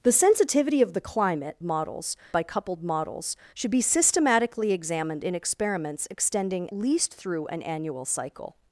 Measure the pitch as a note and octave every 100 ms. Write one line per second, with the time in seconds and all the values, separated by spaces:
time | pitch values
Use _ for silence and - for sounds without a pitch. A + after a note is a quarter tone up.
0 | B3 A#3+ F#4 A4 G4 C#4 C#4+ C#4 G#3+ F3
1 | - A3 G3 D#3+ C#3+ - E3+ D#3 D#3 -
2 | - - - F3 E3 G#3 F#3+ F3 E3+ D#3
3 | D#3+ - - - - - A3+ B3+ A#3 D#4+
4 | E4 F4+ C#4+ A#3 A#3 A3+ G#3+ F#3 D#3+ D#3+
5 | D#3+ D3+ F#3 F3 - - G#3 F#3+ D#3 D3
6 | - - - G#3 F#3+ F#3 F3 G3+ B3 E4
7 | - - F#3+ E3 D3+ E3 - D#3+ D#3 B2+
8 | C3 - C3 - - _ _